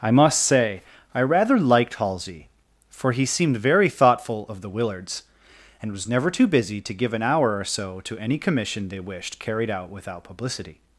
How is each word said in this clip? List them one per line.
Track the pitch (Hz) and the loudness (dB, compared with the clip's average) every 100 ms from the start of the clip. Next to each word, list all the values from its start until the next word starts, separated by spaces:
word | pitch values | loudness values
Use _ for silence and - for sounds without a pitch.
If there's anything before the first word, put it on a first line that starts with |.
I | 110 | 4
must | 123 147 - | 6 6 4
say | - 135 113 95 - - _ | 2 2 2 -4 -16 -20 _
I | 123 | -2
rather | 131 170 220 254 | 2 2 4 4
liked | 139 120 120 | 6 4 4
Halsey, | - 101 92 - 82 - _ _ _ _ | -2 -4 -4 -10 -14 -20 _ _ _ _
for | - 131 | -4 -2
he | 123 131 | 0 -2
seemed | - 165 117 | 0 0 2
very | 120 180 190 | 2 4 2
thoughtful | - 127 120 - 110 107 | 6 4 6 -2 -8 -8
of | 98 | -12
the | 98 | -8
Willards, | 101 117 92 92 - _ _ _ - - _ | -4 -4 -4 -10 -12 _ _ _ -20 -20 _
and | 110 | -10
was | 98 104 | -8 -2
never | 123 160 | 0 0
too | 180 247 | 2 4
busy | 143 101 104 | 4 2 -8
to | - | -8
give | 98 123 | -4 -2
an | 110 | 0
hour | 117 156 123 101 | 0 2 2 0
or | 98 | -4
so | - 95 92 - | -6 -6 -10 -12
to | 110 | -8
any | 110 151 | -4 -2
commission | - 139 104 110 95 | 0 -2 -2 -6 -8
they | 95 | -8
wished | 92 90 - - | -10 -10 -12 -10
carried | - 110 113 | -6 -2 -2
out | 98 90 | -4 -8
without | 98 98 90 | -12 -12 -14
publicity. | - 92 127 - 85 76 _ | -16 -8 -8 -6 -12 -16 _